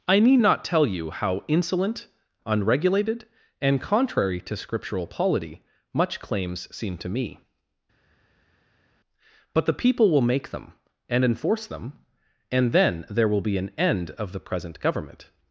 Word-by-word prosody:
I 190 +2 +6
need 250 +5 +7
not 225 -5 +5
tell 160 -3 +4
you 85 - -4
how 95 +4 -2
insolent, 180 +7 0 0.4
unregulated, 185 - +1 0.4
and 135 -2 +2
contrary 205 - +1
to - - -7
Scriptural - - -5
polity - - -2 0.3
much - - 0
claims 90 -2 -5
seem 95 -6 -5
to 90 - -7
me. 120 +2 -4 2.1
But - - +2
the - - +2
people 245 -4 +4
will 145 -5 +4
make 125 +3 +1
them, - - -11 0.4
and 125 +1 +3
enforce 160 - 0
them, 135 - -10 0.5
and 125 -2 +2
then 85 -1 +3
there 110 +1 +2
will 105 -1 +1
be 100 -2 -1
an 95 +1 -4
end 100 - +1
of 100 +3 -7
the 95 - -6
present 85 -3 -7
government. - - -4
125 Hz, 145 wpm, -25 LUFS, -, 2.1 s, need